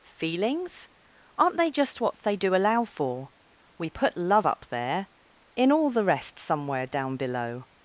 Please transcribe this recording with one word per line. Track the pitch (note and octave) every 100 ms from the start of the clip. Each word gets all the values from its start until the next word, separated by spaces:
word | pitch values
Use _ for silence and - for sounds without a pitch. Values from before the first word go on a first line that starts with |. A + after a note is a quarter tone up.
"Feelings? | - - E3 E3+ A3 D#4 F4+ - - _ _ _ - -
Aren't | F4 E4+
they | E4
just | C#4 C#4 -
what | A3+ -
they | G#3+ G3+
do | F#3+
allow | F#3 G3+ A#3
for? | A#3 - C3+ B2+ C3+ _ _ _ _ -
We | D#3+
put | - C4+ -
love | F3 G#3 E3
up | - -
there, | A#2+ B2 E3+ G3 _ _ _ _ -
in | C4
all | D4+ D4+
the | A#3
rest | G3 C#3+ - -
somewhere | F3 D#3 C#3+ C3+ B2+
down | C#3+ C3 C3
below." | C3 B2 A#2+ A#2+ B2+ _